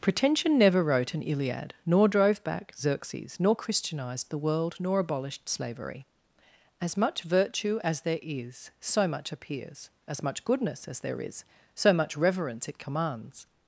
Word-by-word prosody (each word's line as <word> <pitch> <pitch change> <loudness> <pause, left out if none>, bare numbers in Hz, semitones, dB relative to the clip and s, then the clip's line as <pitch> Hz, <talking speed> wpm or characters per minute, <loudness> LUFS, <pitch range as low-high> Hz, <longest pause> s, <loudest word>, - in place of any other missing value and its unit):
Pretension 290 - +4
never 190 -5 +7
wrote 130 -5 +2
an 160 - -3
Iliad, 140 -4 -3
nor 185 +5 +7
drove 205 0 +4
back 195 - -6
Xerxes, 145 +5 -4
nor 200 +5 +5
christianized 145 - -3
the 155 - -3
world, 155 +3 -1
nor 190 +2 +1
abolished 140 -5 -5
slavery. 125 +2 -5 0.7
As 175 +2 -3
much 220 -2 +1
virtue 200 +5 +1
as 160 -4 -1
there 165 -1 -1
is, 125 -5 -9
so 205 -4 +2
much 155 - -6
appears; 145 0 -10 0.2
as 150 -1 -6
much 140 -2 -4
goodness 250 0 -1
as - - -7
there - - -5
is, - - -8 0.3
so 205 -1 +6
much 155 -3 0
reverence 165 -8 0
it 145 - -11
commands. 145 -5 -5
165 Hz, 160 wpm, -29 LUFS, 140-195 Hz, 0.7 s, never